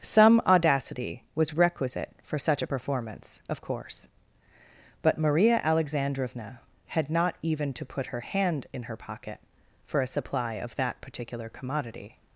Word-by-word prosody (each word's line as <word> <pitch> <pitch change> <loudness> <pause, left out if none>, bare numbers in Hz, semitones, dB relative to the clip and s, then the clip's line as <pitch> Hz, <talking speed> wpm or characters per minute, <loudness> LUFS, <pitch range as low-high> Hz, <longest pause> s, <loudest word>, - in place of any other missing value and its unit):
Some 220 +2 +9
audacity 140 -9 +3
was 160 0 +3
requisite 170 -6 +1
for 150 - -4
such 145 0 +2
a - - -1
performance, 125 -5 -4
of - - -4
course; - - -1 1.0
but - - +3
Maria 170 +10 +4
Alexandrovna 140 -7 -1 0.3
had 155 -2 -2
not 170 +1 +2
even 150 -4 -1
to - - -2
put 135 - -6
her 120 -2 -6
hand 175 +1 -1
in 125 - -6
her 115 -1 -8
pocket - - -11 0.5
for 140 -3 +1
a - - -2
supply 125 -3 -1
of 120 +3 -7
that 130 -2 -2
particular 120 -3 -7
commodity. 125 -4 -7
140 Hz, 145 wpm, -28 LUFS, 125-160 Hz, 1.0 s, Some